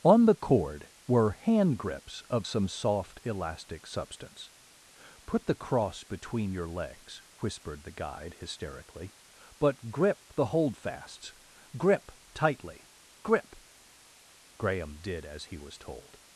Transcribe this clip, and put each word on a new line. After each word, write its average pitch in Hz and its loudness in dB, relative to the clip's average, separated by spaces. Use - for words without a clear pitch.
On 226 10
the - 8
cord 76 2
were 117 6
hand 196 4
grips - -8
of 117 -2
some 98 0
soft 104 -2
elastic 85 -8
substance. - -12
"Put - -2
the 147 0
cross 107 -2
between 101 -4
your 87 -6
legs," 82 -10
whispered 73 -8
the 80 -14
guide 78 -10
hysterically, 85 -14
"but 135 0
grip 180 0
the 139 0
holdfasts. - -4
Grip 180 2
tightly, - -4
grip!" - 0
Graham 85 -4
did 82 -8
as 73 -14
he 87 -14
was 71 -16
told. - -16